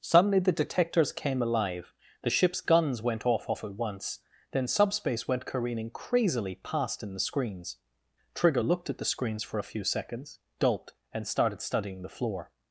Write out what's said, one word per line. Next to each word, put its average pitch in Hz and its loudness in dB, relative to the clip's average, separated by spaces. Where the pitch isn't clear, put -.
Suddenly 196 6
the 185 2
detectors - 0
came 135 -2
alive. 104 0
The - 0
ship's - 2
guns 151 2
went 113 0
off 120 2
off - -2
at 101 -8
once. 101 -4
Then 127 0
subspace 165 0
went 127 0
careening 120 -2
crazily 127 0
past - -4
in 101 -6
the 95 -6
screens. 101 -4
Trigger - 4
looked 151 0
at - -4
the - -8
screens 110 -2
for - -4
a - -6
few 104 -6
seconds, - -6
gulped 120 0
and 110 -6
started 110 0
studying 98 -4
the 92 -8
floor. 101 -6